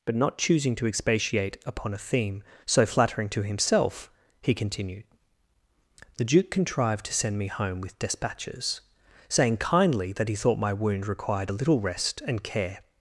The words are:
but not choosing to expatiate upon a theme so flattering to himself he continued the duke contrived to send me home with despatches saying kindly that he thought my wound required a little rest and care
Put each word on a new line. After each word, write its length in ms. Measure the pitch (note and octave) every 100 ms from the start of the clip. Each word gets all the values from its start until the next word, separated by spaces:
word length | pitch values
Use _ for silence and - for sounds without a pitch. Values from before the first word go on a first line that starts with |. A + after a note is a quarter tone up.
but 100 | -
not 220 | A#2 C#3+ -
choosing 380 | - E3 C#3
to 120 | A#2 A2+
expatiate 680 | - - A2 - A2 G2 -
upon 280 | - - A2
a 100 | G2+
theme 400 | - C3 G#2 G2 - -
so 200 | - -
flattering 440 | A2 - A#2 - G#2
to 140 | A2+
himself 680 | G2+ G2+ - G#3+ G#2+ - - _ _ _
he 140 | -
continued 480 | A2+ G#2 - G2 F#2+ - _ _ _ _ _ _ _ _ - - -
the 80 |
duke 240 | A#2+ D#3+ -
contrived 560 | F#3+ F3+ - A#2 G#2+
to 80 | -
send 240 | - A2 G#2
me 100 | G2
home 340 | - G2 F#2
with 180 | F#2 -
despatches 840 | G#2+ - A#2 - - - - - _ _ _ - _
saying 280 | - B2 A2+
kindly 540 | - E3+ F#3+ A#2+ F#2
that 180 | G2 A2+
he 60 | G#2
thought 220 | B2+ G#2+
my 140 | G#2
wound 340 | G2+ G#2+ G2 G2+
required 460 | G2 - G2 G2
a 80 | G2
little 240 | C3+ C#3
rest 400 | G2 E2+ - - C#4
and 160 | A2+
care 380 | - A2+ F2+ G2 _ _